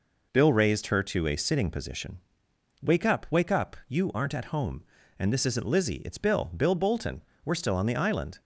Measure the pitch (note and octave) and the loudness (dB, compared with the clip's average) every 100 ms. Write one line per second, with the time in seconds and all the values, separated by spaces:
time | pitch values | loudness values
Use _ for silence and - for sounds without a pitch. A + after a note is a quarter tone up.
0 | _ _ _ B2 D3+ A2 G#2+ G#2+ - G2+ | _ _ _ 6 6 6 4 2 2 0
1 | G2 F#2 D#2 D2 - D3 F2+ D2 C2+ - | 2 0 0 0 0 0 0 -4 -8 -10
2 | - F#2 _ _ _ _ _ _ C3+ E3+ | -10 -14 _ _ _ _ _ _ 0 2
3 | A3+ D#3+ - E3 E3+ F#3+ G2 - - C3+ | 2 0 0 0 2 0 -2 -8 -6 -2
4 | F#3+ G#2 C#3+ C3+ - D3+ A2 C2+ - _ | -2 -2 -4 -4 -4 -2 -2 -6 -12 _
5 | _ - G2 C3 C3 A2+ G2+ F3 D#3+ D2+ | _ -2 0 2 0 -2 0 0 0 -6
6 | - - G#3 G#3+ E2 E2+ D#3+ F3+ G3 A#3 | -8 -4 -2 0 -2 0 0 2 0 -2
7 | - B1+ _ _ - E3+ - F#2 G#2+ B2 | -4 -8 _ _ -6 -4 0 0 0 0
8 | F#3+ D#3 D2 - | -2 -4 -6 -10